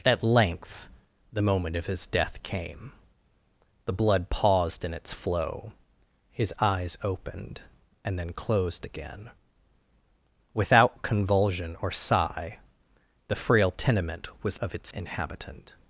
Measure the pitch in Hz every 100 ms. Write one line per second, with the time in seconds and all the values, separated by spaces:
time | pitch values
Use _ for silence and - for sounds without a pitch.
0 | 127 117 113 120 98 85 - - - -
1 | _ _ _ 104 104 95 87 85 85 90
2 | - 87 78 - - 92 82 76 127 -
3 | _ _ _ _ _ _ _ _ - 92
4 | 110 95 92 - 104 95 85 - 85 82
5 | - - - 87 78 - 110 - _ _
6 | _ _ _ - 110 - 107 95 90 -
7 | 104 92 - 90 101 - - _ _ _
8 | 110 90 85 - - 107 90 - - 71
9 | 71 92 117 - _ _ _ _ _ _
10 | _ _ _ _ _ 110 98 120 120 -
11 | - 104 95 98 101 90 85 82 95 -
12 | - 104 82 - 85 - - _ _ _
13 | _ _ - 101 - 113 95 - - 107
14 | 82 80 - - 104 - 98 - - -
15 | 87 - 78 - - - - -